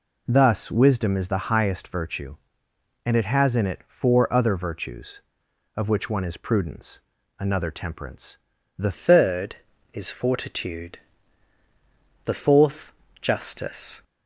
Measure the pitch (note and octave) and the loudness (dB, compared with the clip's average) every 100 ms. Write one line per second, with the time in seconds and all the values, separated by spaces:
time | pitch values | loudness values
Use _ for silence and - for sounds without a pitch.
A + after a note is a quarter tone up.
0 | _ _ - B2 C3 G#2 - G2+ C#3 B2 | _ _ 0 4 4 2 -2 4 4 4
1 | G#2 G2 F#2 F#2+ - A2+ G#2 F#2 - F2+ | 0 0 -2 -4 0 0 0 -2 -6 -6
2 | D#2+ - C#2 C#2 _ _ _ _ _ _ | -6 -8 -10 -14 _ _ _ _ _ _
3 | - A#2 G2+ C#3 C#3 A#2 G2 - _ - | 0 0 2 2 2 2 0 -4 _ -2
4 | B2+ B2 B2 B2 A2+ F#2 F2+ D#2+ - A#1 | 2 4 4 2 2 0 -4 -6 -10 -10
5 | - - _ _ _ _ _ - G#2 G#2 | -14 -18 _ _ _ _ _ -6 0 0
6 | - G#2 F#2 - - A2 E2 - - - | 0 -4 -4 -6 -2 0 0 -8 -12 -14
7 | _ _ _ _ G2 G2 E2 - F2 D#2+ | _ _ _ _ -2 -2 -4 -6 -10 -8
8 | C#2 - - - _ _ _ - G2+ - | -12 -12 -14 -14 _ _ _ -4 -4 -2
9 | - F3 G#2 F2+ G2+ - _ _ _ A2+ | 4 6 6 -2 -8 -12 _ _ _ -10
10 | G2 - B2 B2+ - - F#2 E2 E2+ - | -10 -4 -2 -2 -6 -8 -8 -8 -12 -16
11 | _ _ _ _ _ _ _ _ _ _ | _ _ _ _ _ _ _ _ _ _
12 | _ _ - G#2 - C#3+ D3 - - _ | _ _ -6 -2 4 6 6 2 -20 _
13 | _ _ - G#2+ - - G2 - - - | _ _ -2 -2 -4 -8 -10 -10 -14 -16
14 | _ _ | _ _